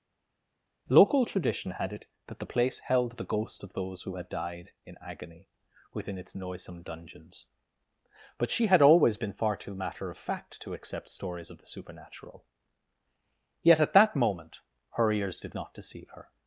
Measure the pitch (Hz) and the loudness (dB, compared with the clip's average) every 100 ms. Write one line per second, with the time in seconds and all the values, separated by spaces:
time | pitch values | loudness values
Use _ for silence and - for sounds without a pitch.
0 | _ _ _ _ _ _ _ _ - 135 | _ _ _ _ _ _ _ _ 6 8
1 | 202 277 240 190 135 - 92 - 95 104 | 8 6 2 0 0 -2 -6 -6 -6 -6
2 | - _ - 110 101 123 127 - - 127 | -12 _ -14 -8 -4 0 0 -2 0 0
3 | 123 - 101 107 107 - 95 - 92 92 | 0 -6 -2 -2 -2 -6 -8 -4 -4 -6
4 | - 92 87 87 87 87 87 _ - 87 | -6 -6 -6 -6 -6 -8 -14 _ -18 -14
5 | 87 85 85 82 - _ _ _ _ 107 | -12 -10 -12 -14 -20 _ _ _ _ -8
6 | 101 95 90 98 92 90 - 87 85 82 | -6 -8 -8 -8 -6 -6 -8 -10 -10 -10
7 | 85 - 80 - - _ _ _ _ _ | -12 -16 -16 -18 -18 _ _ _ _ _
8 | _ - - _ 123 - - 175 143 170 | _ -20 -20 _ -2 0 4 8 8 8
9 | 135 104 101 - 110 107 - 95 92 - | 6 2 -4 -2 -2 -2 -6 -6 -6 -6
10 | 92 85 - - _ - - 87 - 87 | -10 -8 -6 -6 _ -14 -8 -8 -6 -8
11 | - - 95 87 82 80 - - 92 82 | -6 -6 -4 -6 -8 -10 -10 -10 -10 -14
12 | 78 - 87 87 _ _ _ _ _ _ | -14 -16 -16 -18 _ _ _ _ _ _
13 | _ _ _ _ _ _ 160 151 156 196 | _ _ _ _ _ _ 4 6 6 6
14 | 220 143 113 90 82 - _ _ _ - | 6 4 2 0 -10 -20 _ _ _ 0
15 | 113 107 98 - 92 87 85 - - 87 | 2 2 -2 -4 -8 -8 -10 -8 -8 -8
16 | 82 - - _ | -14 -18 -20 _